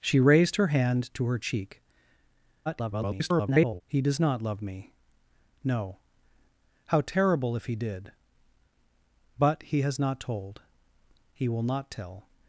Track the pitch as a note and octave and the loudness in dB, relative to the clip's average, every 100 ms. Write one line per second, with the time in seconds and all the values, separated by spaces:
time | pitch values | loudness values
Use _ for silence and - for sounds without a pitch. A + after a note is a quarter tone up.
0 | - C#3 B2+ D3+ F3 - F#3+ D3 B2 B2+ | 4 6 8 8 6 2 2 2 2 0
1 | A#2+ - A#2+ A#2+ - A2+ G2 - _ _ | -2 -4 -2 -2 -4 -6 -6 -16 _ _
2 | _ _ _ _ _ _ D#3+ D#3+ A2+ G#2 | _ _ _ _ _ _ -8 -6 -4 -2
3 | G2 F#2+ - F3 G#2 C#3 B2 F2+ _ C#3 | -4 -4 0 0 2 2 2 -2 _ -2
4 | C3+ C#3 D#3+ B2 A2 G#2 G#2 F#2 G2 _ | 0 0 0 0 -4 -4 -6 -10 -14 _
5 | _ _ _ _ _ _ C3 A#2+ F#2+ F#2+ | _ _ _ _ _ _ -4 -2 -4 -12
6 | _ _ _ _ _ _ _ _ - D#3 | _ _ _ _ _ _ _ _ 0 0
7 | - F#3+ F#3+ D#3+ B2+ A#2 - A2 A2+ F#2+ | 2 2 2 2 0 -4 -4 -4 -4 -8
8 | G2+ _ _ _ _ _ _ _ _ _ | -14 _ _ _ _ _ _ _ _ _
9 | _ _ _ - C#3+ D#3 - D3 C#3 C#3 | _ _ _ 0 0 0 -4 -2 -2 -2
10 | C3+ C3 - G#2+ G2 G#2 _ _ _ _ | -2 -4 -6 -8 -8 -18 _ _ _ _
11 | _ _ _ _ B2 A#2 A#2 C3+ C3+ - | _ _ _ _ -2 -2 -2 -4 -6 -12
12 | F2+ G2 _ _ | -12 -14 _ _